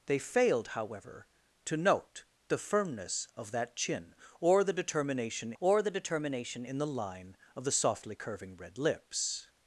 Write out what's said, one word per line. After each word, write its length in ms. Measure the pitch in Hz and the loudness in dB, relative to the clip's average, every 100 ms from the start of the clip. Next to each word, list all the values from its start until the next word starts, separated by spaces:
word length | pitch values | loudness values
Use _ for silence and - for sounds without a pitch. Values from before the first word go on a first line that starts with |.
| - | 0
They 100 | 139 | -2
failed, 520 | - 247 247 127 104 | 2 2 4 2 0
however, 580 | - 110 104 - 98 - _ _ _ | -6 -6 -8 -12 -18 -20 _ _ _
to 120 | - 156 | -4 2
note, 480 | 190 135 - - - _ _ | 4 4 0 -20 -20 _ _
the 100 | 147 | -2
firmness 720 | - 208 190 113 90 - - | 2 2 2 -4 -4 -6 -6
of 160 | - 107 | -10 -6
that 240 | 117 120 | -4 -4
chin, 400 | - - 131 85 - - - | -4 -2 -4 -6 -20 -20 2
or 240 | 170 196 | 6 6
the 100 | 190 | 6
determination 800 | 180 170 156 143 131 117 - 113 113 | 0 0 0 0 0 -2 -4 -8 0
or 220 | 180 208 | 4 4
the 100 | 202 | 2
determination 760 | 190 - 160 151 127 120 123 | -4 -2 -2 -2 -4 -6 -10
in 140 | 123 135 | -6 -4
the 80 | 151 | -2
line 500 | 127 101 92 92 95 - | -2 -4 -8 -14 -20 -16
of 100 | - | -6
the 60 | 131 | -2
softly 440 | - 131 107 113 | 2 2 0 -6
curving 420 | 101 - 101 95 90 | -10 -8 -8 -10 -12
red 220 | 90 104 | -14 -2
lips. 680 | 151 95 _ - - - - _ | 0 -2 _ -6 -4 -6 -12 _